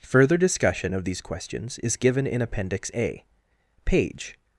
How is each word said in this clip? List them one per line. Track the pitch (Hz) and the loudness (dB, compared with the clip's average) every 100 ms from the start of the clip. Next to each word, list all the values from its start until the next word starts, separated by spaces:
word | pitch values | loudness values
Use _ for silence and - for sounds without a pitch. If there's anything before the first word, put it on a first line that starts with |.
Further | - 131 135 | 4 6 6
discussion | 170 180 - 98 90 90 | 4 0 2 0 0 -4
of | 95 | -4
these | 90 90 | -4 -6
questions | - 82 - - 117 - | -8 -10 -8 -10 -10 -6
is | 117 | -4
given | - 127 131 135 | 2 2 2 -2
in | 120 | -2
Appendix | 117 - 92 98 - | -2 -4 -4 -6 -6
A | 117 98 - _ _ _ _ _ _ - | -4 -4 -6 _ _ _ _ _ _ 2
(page. | 175 101 - - - _ | 2 2 -4 -16 -16 _